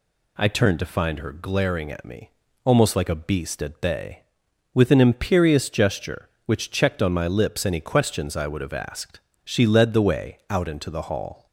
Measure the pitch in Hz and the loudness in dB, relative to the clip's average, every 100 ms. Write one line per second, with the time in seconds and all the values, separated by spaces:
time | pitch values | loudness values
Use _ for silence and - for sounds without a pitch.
0 | _ _ _ - 107 - 113 80 85 - | _ _ _ -2 -2 2 2 2 -4 -2
1 | 82 73 71 76 95 98 95 85 76 - | -2 -4 -10 -12 -4 -2 0 -2 -8 -12
2 | - 60 - _ _ _ 131 120 110 98 | -14 -18 -18 _ _ _ 2 6 6 2
3 | 90 80 - 98 78 - 73 - 87 65 | -2 -4 -2 -4 -4 -8 -10 -4 -4 -4
4 | 50 - _ _ _ _ _ 127 123 139 | -8 -16 _ _ _ _ _ 2 6 8
5 | 127 117 - 185 165 143 - - 101 - | 6 4 2 4 4 4 0 0 0 0
6 | - 64 _ _ - 110 - - 143 - | -12 -14 _ _ -4 -4 -4 -2 -2 0
7 | 95 87 85 101 101 - 101 85 - 147 | -2 0 0 0 -2 -2 -4 -4 -2 -2
8 | 139 - 73 80 73 76 69 67 - - | -2 -6 -8 -6 -8 -8 -8 -10 -10 -14
9 | - - _ _ - - 113 110 117 110 | -16 -20 _ _ -8 0 4 4 4 2
10 | 101 67 50 - _ 98 82 73 - 78 | 2 0 -6 -18 _ -4 -4 -8 -8 -10
11 | 78 69 50 - _ | -8 -8 -10 -16 _